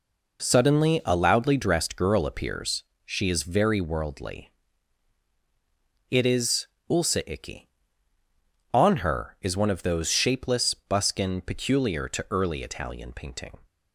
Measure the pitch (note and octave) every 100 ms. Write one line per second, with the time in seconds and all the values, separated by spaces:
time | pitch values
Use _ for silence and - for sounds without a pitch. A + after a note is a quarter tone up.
0 | _ _ _ _ - B2+ C3 D3 D#3 D#3+
1 | - F2 F2 A2+ A#2 - G#2 E2 - -
2 | F#2 G#2 C#2+ - B1 G1+ - - _ _
3 | - - G2 E2+ E2 F#2+ A2 G#2+ E2 D#2+
4 | D#2 C#2 A1 G1+ - _ _ _ _ _
5 | _ _ _ _ _ _ _ _ _ _
6 | _ B2+ B2 B2 A#2+ - - _ _ E3
7 | D#3+ F#2+ - D2 - - _ _ _ _
8 | _ _ _ _ _ _ _ A#2+ F#3 D#3+
9 | E2 B1 G#1 _ G2 F#2 G#2 F#2 F2+ E2+
10 | D#2+ - B2 C3 - B2 - - _ G2+
11 | - - F#2+ F#2 - G2 - C#3 B2 D#2+
12 | C2 - - F#2+ F#2 D2 A#1+ - B1+ B1
13 | A#1+ - C#2+ - - - _ _ _